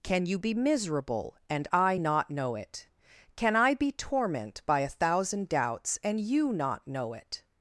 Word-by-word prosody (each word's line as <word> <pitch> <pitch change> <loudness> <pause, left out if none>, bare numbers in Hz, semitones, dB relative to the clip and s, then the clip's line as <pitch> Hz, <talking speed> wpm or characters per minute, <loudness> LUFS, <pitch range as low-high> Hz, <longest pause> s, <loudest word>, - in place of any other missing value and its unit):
Can 180 -2 +1
you 195 +2 -1
be 225 +4 -1
miserable, 170 - -1
and 145 -1 -2
I 185 +1 +5
not 155 -4 +1
know 130 -4 -3
it? 105 -2 -10 0.5
Can 225 -1 +2
I 255 +5 +7
be 280 0 0
torment 175 - -3
by 145 -2 +4
a 140 - -1
thousand 185 +5 0
doubts, 120 -1 0
and 210 +1 -1
you 275 +5 +1
not 140 -8 -3
know 130 -4 -5
it? 110 - -10
180 Hz, 175 wpm, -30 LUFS, 140-220 Hz, 0.5 s, I